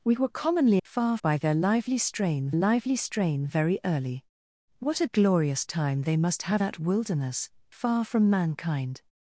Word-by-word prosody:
We 235 0 +3
were 260 +2 0
commonly 290 - +3
far 235 -1 -1
by 150 -2 +2
their 155 +1 +1
lively 225 +9 +1
strain 160 - -1
lively 230 +9 +2
strain 165 - -1
very 160 +5 0
early. 130 -6 -3 0.5
What 300 +7 -2
a 335 - +1
glorious 180 - +2
time 140 -4 -2
they 160 +3 0
must 170 +2 +1
have 205 +2 0
that 195 -3 -2
wilderness, 165 - -2 0.2
far 235 -2 -1
from 215 -2 +3
mankind! 155 -8 -1
185 Hz, 155 wpm, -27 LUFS, 150-230 Hz, 0.5 s, We